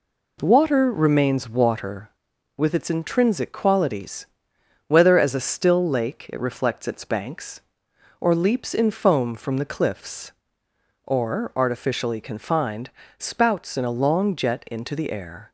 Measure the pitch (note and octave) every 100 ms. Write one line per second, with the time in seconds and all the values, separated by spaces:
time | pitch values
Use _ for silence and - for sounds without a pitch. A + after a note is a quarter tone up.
0 | _ _ _ - D#3+ B3 D#4 C#4 C4 G#3
1 | D#3 D3 C#3 C3+ A2+ A#2 A#2+ A2 G2 G2+
2 | G#2+ _ _ _ _ - D3+ E3 - E3
3 | D#3+ - A#3+ D#3+ A#2+ - G3 G3 E3 G2+
4 | F#2+ - - _ _ _ _ _ _ D#3
5 | F3 F3+ B2+ B2+ - - F3+ F3 F3+ C3
6 | A2+ - - - B2 - B2 A2+ - G2+
7 | - G#2+ G#2 E3 - - _ _ _ _
8 | _ _ E3+ E3+ F#3 A#3+ - - A3 -
9 | G3+ D3 A#2+ A2+ - C3+ D3 - D3 -
10 | - - - _ _ _ _ _ _ _
11 | - C3 A2+ D3+ A#3+ - B2+ A#2+ C3+ A#2+
12 | A#2+ A2+ - A2 - E3 B2 G#2+ B2+ _
13 | - _ - - A#3 G3+ - - B2 A#2+
14 | C#3 E3+ G3+ E3 B2+ B2+ - A2+ A2+ D3
15 | D#3 G#2 E2+ F2 A2